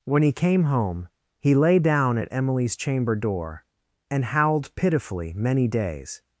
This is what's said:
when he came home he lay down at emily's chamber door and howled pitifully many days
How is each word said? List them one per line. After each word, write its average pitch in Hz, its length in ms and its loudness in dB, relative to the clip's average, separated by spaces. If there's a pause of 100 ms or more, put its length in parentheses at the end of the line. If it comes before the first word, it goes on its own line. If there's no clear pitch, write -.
when 147 180 2
he 151 80 4
came 180 320 2
home 101 460 -2 (300)
he 139 160 4
lay 165 240 4
down 143 380 2
at 110 140 -2
emily's 131 440 -2
chamber 127 400 -2
door 90 500 -4 (440)
and 135 160 -2
howled 151 500 0
pitifully 95 580 -2
many 123 340 0
days 90 540 -6 (200)